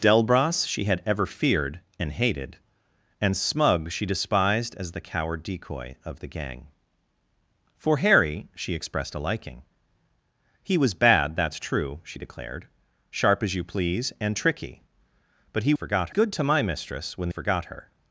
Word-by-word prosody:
Delbras 125 +10 +5
she 100 - -2
had 95 -4 0
ever 105 -3 +1
feared 75 -2 0 0.2
and 80 -4 -3
hated, 95 - -1 0.6
and 95 -1 +2
Smug 85 - +2
she 105 +4 -3
despised 100 +4 +1
as 90 -3 -7
the - - -9
coward 80 0 -4
decoy 70 -9 -9
of - - -11
the - - -9
gang. 65 -6 -9 1.1
For 155 -1 +2
Harry 175 - +5
she - - -4
expressed - - -5
a - - -6
liking. 80 - -5 1.0
'He 190 - 0
was 135 - +3
bad, 110 -11 +6
that's 75 -3 -1
true,' 70 +1 -3
she - - -12
declared; - - -11 0.4
'sharp 100 +2 +3
as 95 -3 -1
you 90 -2 -3
please 90 +6 -2
and 105 0 -1
tricky; 60 - -1 0.7
but 110 +1 -2
he 150 - +5
forgot 100 -11 0
good 215 0 +2
to 150 - -1
my 150 +1 +4
mistress 90 - -5
when 90 -1 -3
forgot 85 - -2
her. - - -15
95 Hz, 155 wpm, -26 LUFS, 80-115 Hz, 1.1 s, bad